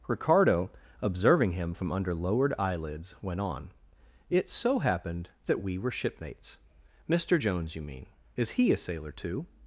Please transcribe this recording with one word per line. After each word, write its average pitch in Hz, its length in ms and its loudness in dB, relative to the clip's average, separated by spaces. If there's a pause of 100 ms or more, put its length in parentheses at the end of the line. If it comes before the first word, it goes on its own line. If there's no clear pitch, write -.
Ricardo, 120 640 4 (300)
observing 107 500 4
him 87 240 -2
from 87 160 -2
under 90 240 0
lowered 107 420 0
eyelids, 82 640 -4
went 92 180 -4
on: 85 300 -4 (600)
"It - 180 0
so 254 320 -2
happened 87 480 -2 (160)
that 151 160 0
we 95 180 -4
were 120 140 -2
shipmates." - 640 -8 (500)
"Mister 175 320 2
Jones, 90 380 0
you 78 80 -8
mean? 67 240 -10 (300)
Is 120 140 -2
he 247 200 2
a 131 60 6
sailor 78 340 -6
too?" 98 360 -6 (200)